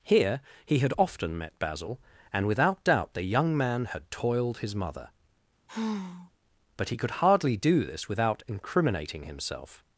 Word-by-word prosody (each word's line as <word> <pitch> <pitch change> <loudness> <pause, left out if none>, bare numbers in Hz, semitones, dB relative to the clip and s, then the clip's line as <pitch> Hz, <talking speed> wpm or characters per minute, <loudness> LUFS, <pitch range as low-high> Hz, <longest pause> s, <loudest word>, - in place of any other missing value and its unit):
Here 210 -9 +4 0.2
he 150 -3 +3
had 135 0 +2
often 85 - +1
met 80 -1 -10
Basil, 80 +11 -5 0.3
and 100 0 +1
without 190 - +3
doubt 180 -3 +3
the 85 - -4
young 135 - +2
man 125 -2 +1
had 80 -6 -9
toiled 120 0 -1
his 105 -3 -5
mother. 95 -4 -6 1.7
But - - -3
he - - -3
could - - -3
hardly 175 - +5
do 160 - +4
this - - -8
without 110 0 0
incriminating 100 - -1
himself. 70 -2 -8
120 Hz, 150 wpm, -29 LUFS, 95-150 Hz, 1.7 s, hardly